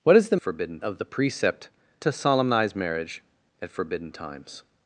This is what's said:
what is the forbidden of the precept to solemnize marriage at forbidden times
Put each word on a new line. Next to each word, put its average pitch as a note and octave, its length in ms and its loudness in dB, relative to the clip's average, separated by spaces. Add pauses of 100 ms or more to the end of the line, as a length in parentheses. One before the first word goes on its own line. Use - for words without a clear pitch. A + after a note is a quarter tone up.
what E3+ 120 8
is A3 140 6
the G3 100 2
forbidden E2 420 -6
of G2+ 180 -6
the G2 60 -6
precept - 600 -2 (340)
to D3+ 100 0
solemnize B2+ 640 2
marriage E2 480 -6 (380)
at F2+ 100 -10
forbidden E2 400 -6
times C#2+ 520 -14 (220)